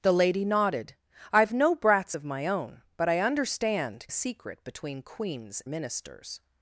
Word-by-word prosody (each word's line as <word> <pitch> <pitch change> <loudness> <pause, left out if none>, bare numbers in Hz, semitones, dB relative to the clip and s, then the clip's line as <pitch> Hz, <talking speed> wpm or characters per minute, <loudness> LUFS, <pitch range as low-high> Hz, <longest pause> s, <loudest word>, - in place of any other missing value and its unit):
The 190 - +6
lady 180 +2 +3
nodded. 210 -1 +1 0.4
'I've 215 +1 +6
no 300 +7 +4
brats 205 - +4
of 165 -3 -6
my 140 +1 -5
own, 155 - -4
but 170 0 0
I 170 +1 +3
understand 225 -2 -1
a - - -6
secret 250 -3 -6
between 140 -4 -10
Queens 130 - -8
Ministers. 140 -2 -8
190 Hz, 155 wpm, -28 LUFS, 150-215 Hz, 0.4 s, The